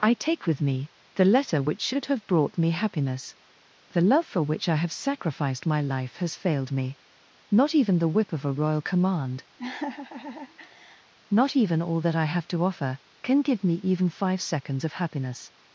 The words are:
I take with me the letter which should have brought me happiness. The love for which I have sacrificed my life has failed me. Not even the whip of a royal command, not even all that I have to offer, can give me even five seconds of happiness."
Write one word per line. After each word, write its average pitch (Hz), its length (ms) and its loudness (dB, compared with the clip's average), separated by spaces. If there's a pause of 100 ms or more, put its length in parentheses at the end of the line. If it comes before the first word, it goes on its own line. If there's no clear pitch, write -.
I 226 120 4
take - 320 -2
with 156 140 0
me 139 280 -2 (240)
the 190 120 4
letter 202 360 4
which 151 180 -2
should - 280 -4
have 269 200 -2
brought 160 320 2
me 165 120 2
happiness. 151 680 -4 (560)
The 175 80 2
love 254 260 4
for - 160 -2
which 151 280 -2
I 160 60 2
have 165 180 -2
sacrificed 147 720 -4
my 151 160 2
life 131 360 -4
has 170 200 -4
failed 139 340 -2
me. 135 260 -4 (540)
Not 269 240 4
even 202 220 4
the 165 100 2
whip 202 240 0
of 147 140 -4
a 139 60 0
royal 151 280 0
command, 165 640 -2 (1900)
not 247 260 2
even 175 280 4
all 165 180 0
that 160 140 0
I 160 100 2
have 165 220 -2
to 165 160 -2
offer, 143 340 -2 (240)
can 277 220 2
give 254 200 0
me 170 200 2
even 185 260 2
five 185 320 -2
seconds 135 420 -4
of 160 100 -4
happiness." 135 580 -6 (240)